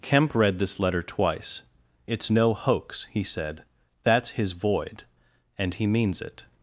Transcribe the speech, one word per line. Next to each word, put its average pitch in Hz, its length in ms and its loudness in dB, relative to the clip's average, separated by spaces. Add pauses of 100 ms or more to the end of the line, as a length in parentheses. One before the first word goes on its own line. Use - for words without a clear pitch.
Kemp 143 340 2
read 101 240 4
this 95 200 -2
letter 90 220 0
twice, - 600 -4 (440)
"It's - 240 -6
no 113 240 4
hoax," - 560 -2
he 104 140 -2
said. 78 400 -6 (400)
"That's 120 260 4
his 98 240 -2
void! 90 500 -2 (540)
And 92 160 -2
he 110 120 -2
means 107 360 0
it." - 240 -14 (180)